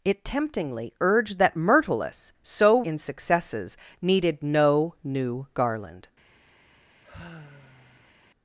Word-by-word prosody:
It 200 +2 -2
temptingly 180 - -5
urged 205 +2 +2
that 185 -2 +3
Myrtilus, 290 - +1
so 215 +4 +5
in 155 -1 -5
successes, 170 +3 -1 0.2
needed 175 -4 +1
no 150 +2 +2
new 135 -2 -5
garland. 110 -8 -4
165 Hz, 85 wpm, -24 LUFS, 135-195 Hz, 0.2 s, so